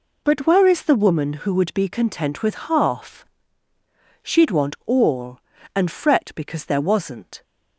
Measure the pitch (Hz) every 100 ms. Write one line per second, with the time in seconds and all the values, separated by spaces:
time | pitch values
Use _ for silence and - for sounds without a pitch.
0 | _ _ - 294 285 359 381 359 - 247
1 | 202 170 143 147 202 185 180 - 190 233
2 | 233 - 202 147 214 - - 320 160 123
3 | - - _ _ _ _ _ _ _ _
4 | _ _ - - 330 170 143 - - 262
5 | 196 127 123 123 _ _ - - 180 -
6 | 302 247 - - 151 156 - 143 156 208
7 | - 117 - - _ _ _